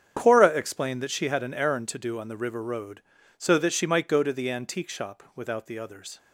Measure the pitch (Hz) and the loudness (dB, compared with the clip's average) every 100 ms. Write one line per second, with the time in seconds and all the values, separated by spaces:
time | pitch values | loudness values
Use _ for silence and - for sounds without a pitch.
0 | _ - 233 240 185 151 - - 135 127 | _ 2 6 10 8 6 -4 -6 -4 -4
1 | 135 - 147 139 123 135 147 131 117 135 | -6 -4 -2 -2 -4 -2 -2 -2 -6 -8
2 | 120 117 110 110 120 117 113 117 101 101 | -6 -6 -8 -6 -6 -6 -6 -6 -8 -16
3 | _ _ _ _ - 165 170 - 165 170 | _ _ _ _ 2 4 4 0 0 0
4 | 160 147 143 131 127 123 120 - 117 - | 2 2 2 -2 -4 -4 -6 -8 -10 -10
5 | 101 101 - - 120 110 - 113 110 98 | -10 -12 -20 -12 -8 -8 -8 -12 -12 -14
6 | 92 - _ | -18 -18 _